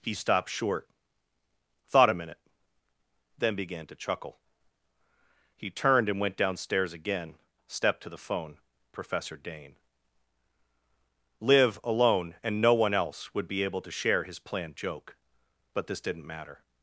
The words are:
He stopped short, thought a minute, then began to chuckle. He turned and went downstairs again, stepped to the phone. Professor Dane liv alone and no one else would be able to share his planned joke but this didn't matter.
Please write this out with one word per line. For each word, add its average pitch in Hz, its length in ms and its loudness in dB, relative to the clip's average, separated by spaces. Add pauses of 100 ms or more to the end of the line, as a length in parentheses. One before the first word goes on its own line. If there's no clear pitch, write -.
He 110 120 -4
stopped 101 360 2
short, 98 380 -2 (1000)
thought 127 220 8
a 101 40 0
minute, 85 260 -8 (960)
then 113 180 0
began 87 320 -6
to - 80 -16
chuckle. - 440 -6 (1160)
He - 140 -12
turned 123 400 2
and 101 100 -2
went 98 180 -2
downstairs 95 560 -2
again, 85 420 -6 (320)
stepped - 360 0
to 107 60 -12
the - 80 -12
phone. 82 400 -6 (340)
Professor 87 460 -8
Dane 73 400 -14 (1600)
liv 127 420 6
alone 110 600 2
and 107 180 -2
no 117 120 6
one 110 200 4
else 87 400 -2
would 98 140 -4
be 98 160 -2
able 95 180 -2
to 87 100 -14
share 98 320 0
his 87 160 -12
planned 85 360 -8
joke - 400 -8 (580)
but 95 140 -4
this 95 140 -6
didn't 82 260 -8
matter. 76 360 -14 (200)